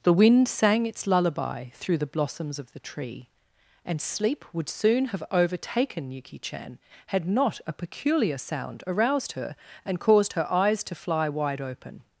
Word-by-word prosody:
The 175 - +7
wind 235 +7 +8
sang 220 0 +3
its 225 - -7
lullaby 175 -9 0
through 170 +3 -1
the 150 - -2
blossoms 150 0 -4
of 140 -4 -12
the - - -13
tree, 125 -3 -10 0.6
and 165 -4 -3
sleep 220 - -1
would 165 -3 -4
soon 235 +5 +3
have 200 -7 -6
overtaken 180 - 0
Yuki 130 0 -12
Chan - - -9 0.3
had 190 -3 -1
not 235 +4 +1
a 160 - -4
peculiar 175 - -1
sound 145 +1 -7
aroused 235 +9 +1
her - - -7 0.3
and 185 -3 -3
caused 210 -1 +5
her 165 -3 -2
eyes 205 +4 +3
to 175 - -7
fly 160 -1 -1
wide 145 -2 -2
open. 130 -1 -10
180 Hz, 165 wpm, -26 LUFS, 150-215 Hz, 0.6 s, wind